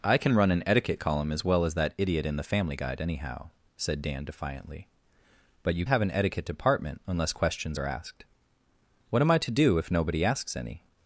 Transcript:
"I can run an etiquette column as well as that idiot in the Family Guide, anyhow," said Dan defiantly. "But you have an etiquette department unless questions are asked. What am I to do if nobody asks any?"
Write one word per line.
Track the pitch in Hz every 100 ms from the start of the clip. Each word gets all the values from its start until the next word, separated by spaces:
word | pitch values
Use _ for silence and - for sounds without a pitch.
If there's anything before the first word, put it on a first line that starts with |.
"I | 98 127
can | 143
run | 113 98
an | 90
etiquette | 95 117 - 82
column | 80 76 76
as | 78
well | 90 90
as | 85
that | 82 78 -
idiot | 95 80
in | 76
the | 73
Family | - 101 85
Guide, | 69 65 65
anyhow," | 85 73 71 62 - _ _ -
said | - 73
Dan | 73 69
defiantly. | 73 - 71 67 - 78 - _ _ _ _ _ _ _
"But | -
you | 85 90
have | 131
an | 101
etiquette | 98 98 -
department | 85 80 131 139 76 67 -
unless | 87 80
questions | - 82 - 80 76
are | 69
asked. | 64 - - - _ _ _ _ _ _ _ _
What | 120
am | 156
I | 165
to | -
do | 113 151 82
if | -
nobody | 85 80 80 92
asks | 135 - -
any?" | 58 82 _ _